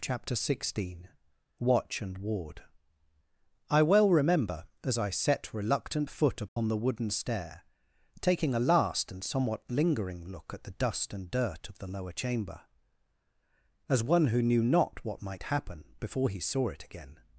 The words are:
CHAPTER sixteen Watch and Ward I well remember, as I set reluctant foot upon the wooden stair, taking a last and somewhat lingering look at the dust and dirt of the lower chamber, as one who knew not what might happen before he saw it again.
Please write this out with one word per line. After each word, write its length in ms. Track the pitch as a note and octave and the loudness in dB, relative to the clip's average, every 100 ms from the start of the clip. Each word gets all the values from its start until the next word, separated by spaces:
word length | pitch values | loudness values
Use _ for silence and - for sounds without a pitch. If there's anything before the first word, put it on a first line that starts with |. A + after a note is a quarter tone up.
CHAPTER 320 | - B2 - | -4 -6 -4
sixteen 720 | A#2+ - C3+ - - F2+ E2+ F2+ _ _ _ _ _ | -4 -2 -2 -2 -4 -6 -8 -16 _ _ _ _ _
Watch 420 | A#2+ B2 - - | 2 2 2 -6
and 160 | F#2+ F#2 | -6 -6
Ward 460 | G2+ G#2 D#2 - - _ _ _ _ _ _ _ _ _ _ | -4 -4 -4 -12 -18 _ _ _ _ _ _ _ _ _ _
I 140 | D3+ | 4
well 260 | D#3 G#3 G#3 | 6 6 8
remember, 580 | E3+ C#3+ F3 A2+ D#2+ - _ | 6 6 4 2 -4 -10 _
as 140 | C3 A#2 | -2 0
I 140 | G2+ | -2
set 420 | - - C#3+ - | 0 0 0 -2
reluctant 560 | A2 G#2 C3+ - D3+ D3 | -4 0 -2 -2 -4 -4
foot 320 | - C#3+ - | 2 2 2
upon 300 | G#2+ - A2 | -6 -2 0
the 80 | A2 | 2
wooden 320 | B2 A#2 A2 | 0 0 -4
stair, 560 | - - A2 E2 E2 _ _ _ _ _ - | -4 -4 -4 -6 -14 _ _ _ _ _ -4
taking 320 | - F3+ C#3+ | 0 2 2
a 60 | A#2+ | 2
last 520 | B2+ E3+ G2 - - | 4 4 4 -2 -6
and 100 | F#2 | -8
somewhat 480 | - C3+ B2 G#2+ - | -4 0 0 -2 -2
lingering 560 | B2 E3+ C3+ F#2 F2 E2+ | 0 2 2 -2 -6 -10
look 280 | F#2+ - | -12 -10
at 100 | G2+ | -12
the 80 | - | -12
dust 400 | - B2 - - | -2 -2 -2 -6
and 180 | G2 F2+ | -6 -4
dirt 380 | B2+ A#2 E2 - | -2 -2 -4 -14
of 120 | - | -12
the 80 | F#2 | -8
lower 260 | G2 F#2 | -6 -6
chamber, 480 | - B2+ B2 F#2 E2 _ _ _ _ _ _ _ _ _ _ _ _ - | -4 -2 -2 -2 -8 _ _ _ _ _ _ _ _ _ _ _ _ 0
as 120 | B2+ | 0
one 260 | A#2 F3 C#3+ | 4 4 4
who 140 | A#2+ | 4
knew 220 | A#2+ A#2+ | 4 4
not 400 | A#2 E3+ - - | 4 2 2 -4
what 180 | A2+ - | -8 -6
might 220 | G2 F#2+ | -8 -10
happen 500 | - C#3+ - D#2+ - - | -4 -4 -4 -12 -14 -10
before 300 | A2 C3+ B2+ | -6 0 0
he 100 | G2 | 0
saw 300 | - C3+ A#2+ | -4 -2 -2
it 160 | C#2+ - | -4 -14
again. 340 | F2+ D2 D#2 _ | -14 -14 -18 _